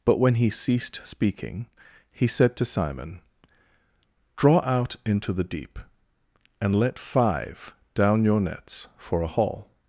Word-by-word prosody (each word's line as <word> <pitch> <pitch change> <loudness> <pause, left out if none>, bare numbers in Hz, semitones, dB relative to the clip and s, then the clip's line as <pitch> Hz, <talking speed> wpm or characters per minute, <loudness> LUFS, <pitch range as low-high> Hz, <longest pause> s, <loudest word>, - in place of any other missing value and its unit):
But 120 - +5
when 130 -1 +5
he 115 -1 +3
ceased 125 +3 -1
speaking, 105 +1 -4 0.5
he 125 - +1
said 120 +1 +3
to 125 - +1
Simon, 80 - -3 1.1
Draw 150 +5 +6
out 125 -1 -1
into 105 -2 0
the 90 0 -1
deep] 90 - -10 0.8
and 100 0 +1
let 115 +5 +1
five 105 - -1 0.2
down 105 +2 +4
your 105 0 +4
nets 90 -5 -5
for 85 - -3
a - - -2
haul. 80 - -2
110 Hz, 140 wpm, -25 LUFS, 95-125 Hz, 1.1 s, Draw